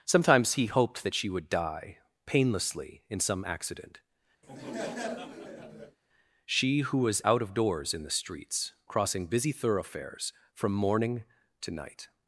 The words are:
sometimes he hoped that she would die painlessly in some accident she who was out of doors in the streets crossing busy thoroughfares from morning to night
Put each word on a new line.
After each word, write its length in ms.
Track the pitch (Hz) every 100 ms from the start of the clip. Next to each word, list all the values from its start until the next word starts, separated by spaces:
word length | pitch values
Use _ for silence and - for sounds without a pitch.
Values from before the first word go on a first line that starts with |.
sometimes 480 | - 175 165 135 113
he 120 | -
hoped 380 | 117 131 120 -
that 120 | 98
she 140 | - 104
would 200 | 92 78
die 500 | 87 82 78 - - _ _
painlessly 760 | - 143 131 98 - 80 67 - _
in 100 | 98
some 260 | - 95
accident 560 | 92 82 - - - - _ _ _ _ - 131 - 233 - - 233 - - - - - - - - _ _ _ _ _ -
she 340 | - 131 143
who 180 | 131 139
was 240 | 120 104
out 180 | 104 117
of 120 | 107
doors 400 | 101 110 80 71
in 100 | 80
the 60 | 76
streets 640 | - - 78 - - - _ -
crossing 400 | 110 98 95 87
busy 240 | 117 147
thoroughfares 840 | - 120 101 82 - 67 - - _ _
from 200 | - 104
morning 520 | 101 101 110 117 120 - _ _ _
to 100 | -
night 380 | 80 69 - - _